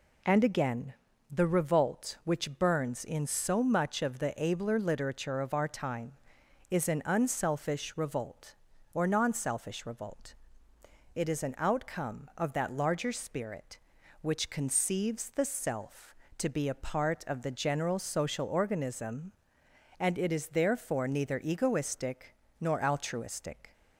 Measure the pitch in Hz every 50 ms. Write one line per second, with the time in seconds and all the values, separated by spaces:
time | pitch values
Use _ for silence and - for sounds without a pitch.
0 | _ _ _ _ _ 185 190 214 233 233 180 175 147 131 117 120 139 135 - _
1 | _ _ _ _ _ _ 143 135 175 165 170 180 160 139 170 165 139 120 - -
2 | - - - - _ 160 170 - - 151 139 - 180 180 170 151 131 123 123 -
3 | - - 160 151 147 143 - - - - 180 220 254 254 233 180 147 - - -
4 | 156 135 127 127 147 143 - - 151 165 180 170 202 208 214 226 202 180 156 139
5 | 143 135 135 - - 147 131 135 135 131 - 147 147 151 - - - 135 123 117
6 | 117 117 135 - - - - - - _ - - - _ 185 175 156 - 160 151
7 | - - 180 214 247 247 - - - 165 151 147 - - 147 143 - - - -
8 | 156 147 139 139 113 - - _ - - - _ - _ - - - _ - 170
9 | 175 185 202 214 233 240 226 - - 135 117 117 - 104 95 - - 117 117 -
10 | 107 101 - - - - - - - - - - - - - _ - - - -
11 | - - - 165 170 160 160 147 - 135 131 - 151 185 233 262 - - - 190
12 | 147 117 104 117 135 - - - 170 147 - 143 127 - 127 135 143 156 175 175
13 | - 247 233 - - - - 139 113 107 104 76 _ - - - _ _ _ -
14 | - - - - - 156 156 - - - - 151 143 131 - - - - 190 190
15 | 202 226 226 - - - _ - 277 - - - - 147 117 107 101 - - -
16 | - - - - - - - - - 156 127 156 143 139 131 - - - - 156
17 | 147 156 165 - - - 143 127 120 139 127 - - 151 143 151 160 175 185 190
18 | - - - 160 147 143 - - 139 - 123 175 202 202 214 165 139 127 123 -
19 | 117 113 113 135 165 190 _ _ _ _ _ _ _ _ _ - _ _ - -
20 | 180 180 175 - 180 175 160 156 147 - - 165 160 190 240 240 - - 156 135
21 | 127 131 139 143 143 - 139 127 - 151 170 170 254 262 233 160 139 - - -
22 | 135 127 127 _ - - _ _ _ _ _ _ 160 165 156 110 131 139 143 139
23 | - - - 117 117 - - - - - 71 - - - _ _ _ _ _